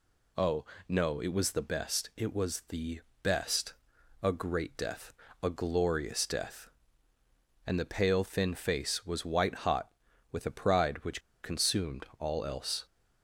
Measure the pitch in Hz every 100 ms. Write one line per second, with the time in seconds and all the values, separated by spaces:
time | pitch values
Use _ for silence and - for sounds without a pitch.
0 | _ _ _ - 92 78 - - - 92
1 | 82 73 90 92 95 - 73 82 - -
2 | - - 110 98 90 - _ 82 82 82
3 | _ _ 98 90 - - - - _ _
4 | - - 98 80 90 85 80 - 58 -
5 | - _ - - 90 82 87 87 87 80
6 | 64 - - - 50 - - _ _ _
7 | _ _ _ _ _ _ - 90 82 -
8 | 95 95 95 - 95 85 - 78 67 -
9 | - 85 85 82 95 - - 69 - _
10 | _ _ _ 85 - - 101 92 78 71
11 | 85 - _ _ - 80 - 107 82 65
12 | - - 76 78 71 65 - - - _
13 | _ _